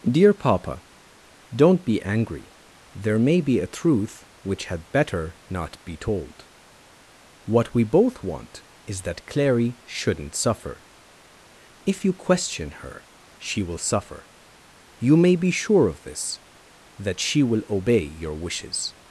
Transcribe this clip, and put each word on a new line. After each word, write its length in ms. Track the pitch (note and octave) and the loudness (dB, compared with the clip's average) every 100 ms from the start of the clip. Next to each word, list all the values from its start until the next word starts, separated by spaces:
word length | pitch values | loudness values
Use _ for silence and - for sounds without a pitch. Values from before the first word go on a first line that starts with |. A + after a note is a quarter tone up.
| - | 2
"Dear 240 | C#3 G3+ | 6 6
papa, 480 | G3+ C3 F#2 - C2 - - - - - - - | 6 2 0 -2 -10 -14 -20 -20 -20 -20 -20 -10
don't 300 | A#2+ D#3+ F3+ | 4 6 6
be 160 | B2+ G#2+ | 2 -2
angry. 520 | F#2 G#2+ A2+ C#2+ - - - - - | 0 -2 -2 -6 -14 -20 -20 -20 -20
There 240 | G2 G#2+ A2 | -6 -2 2
may 200 | B2 F3+ | 4 4
be 200 | C#3 A#2 | 2 0
a 80 | F#2 | 0
truth 580 | - E3+ B2 G#2+ - - - | -2 2 2 0 -8 -20 -12
which 240 | G2 F#2+ | -6 -6
had 260 | - F2 - | -6 -10 -2
better 460 | C3 D3+ F2+ D#2+ - - | -2 0 -2 -6 -10 -10
not 300 | F#2 E2 - | -8 -8 -12
be 100 | - | -14
told. 500 | D#2+ - G2+ C#2+ - - - - - - - - - - - | -8 -4 -4 -6 -18 -20 -20 -20 -20 -20 -20 -20 -20 -20 -16
What 300 | - A2+ A2+ | 0 0 2
we 80 | A#2+ | 0
both 400 | A2 D#3+ B3 - | 2 4 2 -2
want 400 | F#2+ C#2+ A1 - - - - | -10 -10 -12 -20 -20 -20 -12
is 160 | F#2+ | -10
that 220 | F2+ E2+ - | -8 -10 -6
Clary 500 | D3 C#3+ A#2+ A#2 B2 | 0 2 2 0 -2
shouldn't 480 | - - - E2+ C#2+ | -14 -4 -4 -4 -6
suffer. 500 | - B2 A#2 - A#1+ - - - - - - - - - - | -4 -2 -2 -8 -14 -20 -20 -20 -20 -20 -20 -20 -20 -20 -6
If 180 | - F#3+ | -4 0
you 100 | F#3+ | -2
question 580 | F#3 - F3+ - - D2+ - | -2 0 0 0 -6 -10 -10
her 240 | - - - - - - | -16 -16 -20 -20 -20 -16
she 260 | - - | -8 -4
will 160 | F2 E2+ | -4 -4
suffer. 500 | - G#2+ - D2 - - - - - - - - | -2 -2 -4 -18 -18 -20 -20 -20 -20 -20 -20 -4
You 180 | A#2+ D#3+ | 4 6
may 180 | F3+ | 6
be 140 | F3+ F3+ | 4 0
sure 380 | E3+ - G3+ G#2+ | -2 2 4 4
of 160 | D2 | 0
this, 360 | - - - - - - - - - - | -14 -10 -10 -10 -16 -20 -20 -20 -20 -10
that 200 | G2 F2+ | -8 -4
she 220 | - D3+ | -2 2
will 220 | B2+ A2 - | 2 0 0
obey 360 | G2+ G2+ A#2 | -2 2 2
your 320 | D2 D#2+ D#2+ | 0 -8 -8
wishes." 580 | D#2 F2 - - - - - - | -8 -8 -8 -8 -8 -8 -12 -20